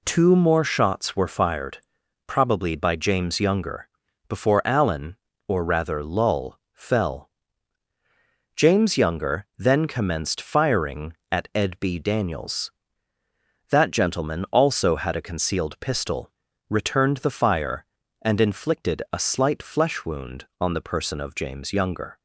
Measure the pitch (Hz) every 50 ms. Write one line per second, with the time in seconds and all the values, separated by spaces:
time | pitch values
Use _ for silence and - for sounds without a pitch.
0 | _ - - 170 170 180 180 180 175 165 160 160 151 - - - 117 98 92 -
1 | - - - 98 92 85 - - 95 85 80 73 69 67 - - _ _ _ _
2 | _ _ _ _ _ - - 143 131 123 110 87 90 85 80 73 - 87 85 80
3 | - 101 98 92 90 87 - - 101 98 98 98 82 - - - - _ _ _
4 | _ _ _ _ _ _ 107 - - 110 104 101 - - 127 147 151 113 82 69
5 | 71 80 92 _ _ _ _ _ _ - 98 90 85 82 85 82 85 90 80 73
6 | 73 78 87 107 117 113 82 69 64 - - _ _ _ _ _ - - 131 117
7 | 98 76 65 69 - _ _ _ _ _ _ _ _ _ _ _ _ _ _ _
8 | _ _ _ _ _ _ _ _ _ _ _ - 147 160 185 208 226 208 - -
9 | 113 85 85 78 76 69 73 92 - _ _ - 95 123 135 151 160 151 - 123
10 | 107 90 82 80 80 - - - - - - 147 156 151 123 92 78 71 67 73
11 | 76 82 82 _ _ _ 87 87 - - _ 107 101 95 87 _ - 92 87 82
12 | 76 101 104 110 101 87 78 58 - - - - - - _ _ _ _ _ _
13 | _ _ _ _ _ _ _ _ _ _ _ _ _ _ - 143 160 98 - 117
14 | 98 87 - 87 80 78 78 85 98 - - 120 139 143 127 - - 90 80 73
15 | 80 92 78 80 - - 87 78 - - 98 90 80 78 - _ - - 123 -
16 | - - 73 64 58 _ _ _ _ _ _ _ _ _ 104 107 - - - 139
17 | 135 139 143 131 - 143 - - - 110 90 80 73 65 62 - _ _ _ _
18 | _ _ _ _ - 110 107 101 113 104 98 - - 151 165 _ _ - 80 69
19 | - _ - 85 - - - - 131 143 151 _ - - - 151 160 160 - -
20 | - 85 78 69 65 62 65 69 - _ _ _ 90 90 85 80 - - - 82
21 | - - 80 73 71 69 - - 78 67 67 69 67 - - 98 95 92 87 -
22 | - - - _